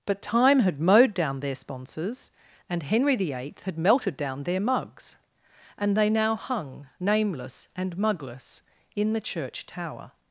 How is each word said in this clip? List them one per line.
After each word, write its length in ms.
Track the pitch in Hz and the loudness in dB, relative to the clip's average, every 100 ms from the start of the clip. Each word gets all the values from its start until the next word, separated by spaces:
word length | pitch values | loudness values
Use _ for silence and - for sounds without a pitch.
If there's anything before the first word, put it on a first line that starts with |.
But 180 | - 196 | -2 -4
Time 380 | - 233 262 277 | 0 4 6 6
had 180 | 190 139 | 4 2
mowed 340 | 170 214 254 | 6 8 6
down 260 | 185 147 135 | 4 -2 -2
their 160 | 139 | -4
sponsors, 760 | 135 - 127 131 - 180 254 - _ _ - _ | -6 -8 -10 -8 -6 -4 -6 -12 _ _ -20 _
and 140 | 175 | -6
Henry 320 | 139 214 285 | 0 2 2
the 180 | 240 175 | 2 0
Eighth 300 | 127 131 - | -4 -8 -8
had 140 | - 160 | -8 0
melted 380 | 175 254 190 | 4 4 2
down 280 | 143 139 131 | -2 -4 -2
their 160 | 143 185 | -2 -2
mugs; 580 | 214 240 113 135 - - _ _ _ - - - | 0 -2 -4 -12 -18 -18 _ _ _ -20 -20 -4
and 180 | 202 | 0
they 140 | 202 214 | 2 4
now 260 | 220 220 | 2 2
hung, 520 | 220 - 233 143 127 143 _ | -2 -4 -4 -4 -12 -16 _
nameless 680 | 185 214 214 143 131 - - | 0 2 2 -2 -6 -10 -10
and 220 | - 185 170 | -6 -4 0
mugless, 640 | 214 185 131 123 - - _ _ _ | -2 -2 -6 -10 -14 -18 _ _ _
in 180 | - 214 | -2 0
the 80 | 220 | 0
church 440 | - 175 131 - | -4 -4 -4 -8
tower. 460 | - - 170 120 - _ _ | -12 -10 -8 -10 -14 _ _